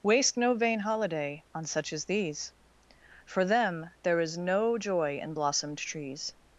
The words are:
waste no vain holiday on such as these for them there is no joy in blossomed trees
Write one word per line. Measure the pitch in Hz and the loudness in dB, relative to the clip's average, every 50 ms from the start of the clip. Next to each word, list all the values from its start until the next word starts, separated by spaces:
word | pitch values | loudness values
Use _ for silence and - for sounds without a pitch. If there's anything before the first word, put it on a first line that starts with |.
| - | 4
waste | 202 220 269 269 - - | 6 4 6 4 2 2
no | 240 240 247 247 | 2 2 2 4
vain | 220 233 233 226 214 | 2 2 2 2 0
holiday | 196 214 220 220 214 180 160 156 147 143 143 156 _ _ _ | 0 -2 0 0 0 -2 -2 -2 -4 -4 -6 -10 _ _ _
on | 160 160 | -8 -8
such | - - 156 151 - - | -2 -2 -2 -2 -2 -6
as | 156 - | -6 -4
these | - 190 214 196 156 147 - - - _ _ _ _ _ _ _ _ - _ - - - - - | -2 -2 -2 0 -2 -4 -6 -10 -12 _ _ _ _ _ _ _ _ -20 _ -20 -20 -20 -20 -20
for | - - 190 185 | -4 0 0 2
them | 185 214 240 233 196 175 160 160 170 - _ | 4 4 4 4 2 0 -4 -8 -10 -16 _
there | - 180 170 170 | 0 2 2 4
is | 165 160 165 | 2 0 -2
no | 175 175 180 185 202 220 233 233 226 | -4 0 0 2 2 2 2 0 0
joy | - 208 190 175 156 143 143 139 | -2 0 0 2 2 0 -2 -4
in | - 156 156 | -6 -6 -2
blossomed | 151 147 143 147 - - 147 151 | 0 0 2 2 0 -2 -4 -8
trees | - - - - 160 147 135 131 156 - - - _ _ _ _ | -8 -8 -8 -8 -8 -8 -8 -10 -10 -10 -12 -12 _ _ _ _